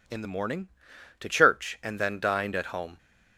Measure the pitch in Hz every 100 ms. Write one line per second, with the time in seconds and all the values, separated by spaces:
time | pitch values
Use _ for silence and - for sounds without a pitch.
0 | _ 113 104 92 104 165 190 _ - -
1 | - _ 104 - 156 - - - 110 104
2 | 101 101 104 98 101 95 87 92 85 87
3 | _ _ _